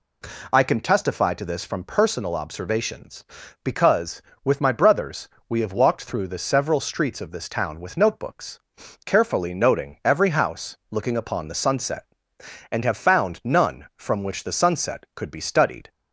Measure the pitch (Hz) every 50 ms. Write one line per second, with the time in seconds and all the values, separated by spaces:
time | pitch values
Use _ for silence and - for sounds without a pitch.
0 | _ _ _ _ - - - - - - - 131 135 - 139 113 - - 185 202
1 | - - - - 104 90 - - 101 85 85 92 - - 107 92 92 - - -
2 | 220 214 - - 104 90 85 78 78 80 - - 92 85 - 113 113 - - -
3 | - - - - - _ - - - - _ _ _ 135 117 - 170 160 117 87
4 | 85 85 - - _ _ _ _ _ 135 139 135 139 131 120 110 160 214 208 110
5 | 78 67 - - - _ _ _ _ _ 117 113 110 92 92 107 127 151 175 -
6 | - - - 113 98 87 92 87 - - - 139 139 151 165 139 - - - -
7 | 160 127 - - 98 80 87 85 - - - 120 101 82 78 82 87 92 - 160
8 | 202 220 214 _ - - - - - - - _ _ _ _ _ - - - _
9 | _ - - 214 226 - 131 101 87 87 87 92 110 127 117 80 71 71 73 _
10 | _ 120 139 151 196 190 147 156 117 80 82 - - - - _ _ _ 110 107
11 | - 127 120 117 110 - 107 90 78 78 90 - - 135 135 127 - - 73 -
12 | _ _ _ _ _ _ _ _ - - - - - _ - 113 110 123 107 -
13 | - 180 190 165 107 90 85 - _ 117 143 180 151 85 65 69 80 - _ _
14 | - - 113 101 98 98 98 - - 95 - - 175 175 175 131 - - - -
15 | _ _ _ - 101 76 69 78 - - - 160 139 - 62 - - - _ _
16 | _ _